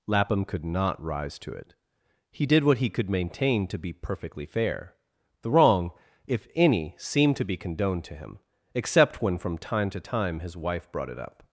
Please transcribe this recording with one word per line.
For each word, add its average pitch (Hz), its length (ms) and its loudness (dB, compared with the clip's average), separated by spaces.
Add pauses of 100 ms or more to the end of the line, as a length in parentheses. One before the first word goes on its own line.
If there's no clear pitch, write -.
Lapham 101 380 2
could 82 200 -6
not 85 360 0
rise 73 380 -6
to - 120 -10
it. - 220 -14 (580)
He - 140 -2
did 143 200 4
what 139 160 4
he 123 100 0
could 98 200 -2
maintain 98 600 0
to 98 100 -6
be 85 140 -6
perfectly 80 520 -8
fair. 98 500 -4 (460)
The 113 100 -4
wrong, 110 400 6 (360)
if 120 280 -2
any, 123 440 4
seemed 147 380 2
to 120 80 -2
be 92 120 -2
condoned 90 480 -2
to - 100 -14
him, 57 240 -14 (360)
except - 480 2
when 90 160 0
from 85 180 -4
time 104 340 -2
to 90 100 -10
time 90 400 -4
his 85 160 -10
wife 85 340 -4
brought 69 180 -6
it 60 100 -10
up. - 340 -14